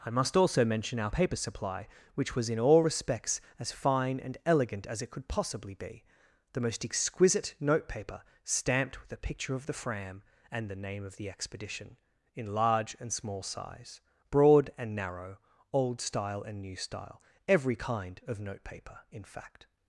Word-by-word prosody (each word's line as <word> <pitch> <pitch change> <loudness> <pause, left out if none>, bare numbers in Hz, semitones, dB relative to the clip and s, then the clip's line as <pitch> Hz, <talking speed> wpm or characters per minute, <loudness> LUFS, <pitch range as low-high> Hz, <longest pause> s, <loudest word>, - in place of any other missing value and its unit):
I - - -6
must 130 +2 +1
also 175 -9 +6
mention 110 +1 -1
our 105 -1 -2
paper 180 +9 +1
supply, - - -5 0.3
which 140 - -2
was 120 -3 0
in 115 -1 -2
all 155 +7 +9
respects 135 -7 0 0.2
as - - -4
fine 130 -1 +1
and 130 0 -9
elegant 125 - +3
as - - -6
it - - -7
could - - -12
possibly 100 - -4
be: 95 - -13 0.5
the 130 - -4
most 115 0 -2
exquisite 185 - +3
notepaper, 145 -8 -1 0.2
stamped - - +1
with - - -26
a - - -9
picture 135 - -5
of 130 +1 -7
the 150 - -4
Fram 100 -7 -7 0.3
and 115 -3 -5
the 95 - -9
name 100 +1 -8
of 95 -1 -12
the 100 0 -9
expedition, 95 - -9 0.4
in 105 -4 -8
large 110 0 +2
and 120 -3 -8
small 100 -3 -4
size, - - -9 0.3
broad 145 0 +9
and 110 -4 -6
narrow, 95 0 -7 0.3
old 125 -3 0
style 100 -4 -3
and 105 -2 -10
new 95 -1 -11
style - - -9 0.2
every 135 - +4
kind 100 -8 -6
of 120 -5 -6
notepaper, 100 -1 -13
in - - -13
fact. - - -17
115 Hz, 170 wpm, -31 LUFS, 100-135 Hz, 0.5 s, all